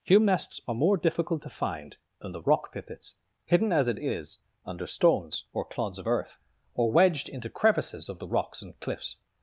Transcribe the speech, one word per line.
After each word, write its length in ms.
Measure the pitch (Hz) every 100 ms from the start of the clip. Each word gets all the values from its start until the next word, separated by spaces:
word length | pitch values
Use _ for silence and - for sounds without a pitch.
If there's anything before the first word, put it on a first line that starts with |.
Hume 220 | - 202
nests 360 | 214 185 - - -
are 60 |
more 240 | 113 160 190
difficult 440 | 170 - 160 160
to 60 | -
find 480 | - 110 80 76 - _ _
than 100 | 98
the 100 | 87
Rock 320 | 82 147 -
Pipit's, 420 | - - - - - _ _
hidden 260 | _ 175 220
as 160 | 165 120
it 120 | 110
is 400 | 139 95 78 - _ _
under 220 | - 90 87
stones 580 | - 170 123 82 - -
or 120 | 110
clods 340 | - - 107 95
of 80 | 95
earth, 300 | 117 87 - _ _ _
or 180 | - 117
wedged 380 | 131 185 156 -
into 220 | 127 113
crevices 600 | - 220 180 - 82 -
of 100 | 92
the 80 | 87
rocks 340 | 107 - -
and 180 | 95 -
cliffs. 380 | - 101 - - _ _